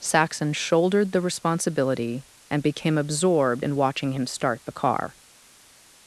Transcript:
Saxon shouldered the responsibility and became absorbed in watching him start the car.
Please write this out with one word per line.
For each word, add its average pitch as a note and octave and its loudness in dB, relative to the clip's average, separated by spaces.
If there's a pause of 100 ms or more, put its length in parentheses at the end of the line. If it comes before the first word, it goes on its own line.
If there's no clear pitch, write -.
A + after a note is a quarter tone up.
Saxon D#3 2
shouldered F#3 2
the F#3 0
responsibility C#3 -2 (240)
and D3 0
became D#3 0
absorbed D3 2
in C#3+ -2
watching C#3 0
him C3 -2
start B2 -4
the C3 -10
car. - -2 (920)